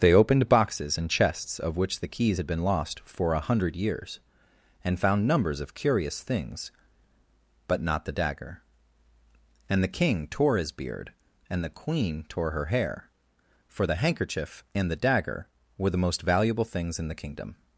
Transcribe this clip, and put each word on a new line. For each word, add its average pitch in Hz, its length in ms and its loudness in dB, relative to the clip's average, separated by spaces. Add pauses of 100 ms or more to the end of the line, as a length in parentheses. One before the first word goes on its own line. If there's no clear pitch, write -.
They 87 120 8
opened 113 360 6
boxes 85 480 2
and 82 140 -4
chests - 480 -2
of 80 180 -2
which 92 220 -2
the - 80 -6
keys 107 320 0
had 85 100 -4
been 82 160 -2
lost 87 380 -2
for 82 320 -2
a 78 80 2
hundred 92 340 0
years, - 460 -4 (640)
and 90 140 0
found 101 280 4
numbers 95 320 2
of 71 160 -8
curious 104 460 0
things, - 500 -6 (960)
but 90 140 2
not 78 240 0
the 78 80 -6
dagger, 76 500 -4 (1040)
and 190 140 4
the 185 120 0
King 95 340 0
tore 139 280 2
his 80 140 -2
beard, 55 400 -8 (400)
and 90 140 -2
the 80 40 -6
Queen 95 600 -4
tore 82 220 -2
her 73 160 -4
hair, 95 420 -2 (580)
for - 200 -2
the 80 100 0
handkerchief 90 680 -2 (100)
and 95 160 0
the 80 80 -2
dagger 120 520 0 (280)
were 95 140 2
the 90 140 2
most 87 180 0
valuable 107 420 2
things 85 360 -4
in 80 80 -4
the 80 120 -8
kingdom. - 360 -10 (200)